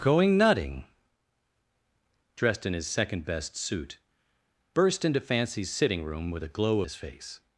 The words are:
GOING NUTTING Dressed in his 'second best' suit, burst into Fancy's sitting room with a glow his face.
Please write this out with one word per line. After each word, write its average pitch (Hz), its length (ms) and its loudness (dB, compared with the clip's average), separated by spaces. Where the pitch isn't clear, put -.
GOING 180 340 4
NUTTING 95 500 2
Dressed 113 300 0
in 92 80 0
his 82 120 -4
'second 98 380 -2
best' 80 320 -6
suit, - 420 -6
burst 185 320 2
into 139 160 2
Fancy's 117 480 -2
sitting 98 340 0
room 80 260 -6
with 82 140 -6
a 78 100 -12
glow 107 280 2
his 85 160 -6
face. - 420 -14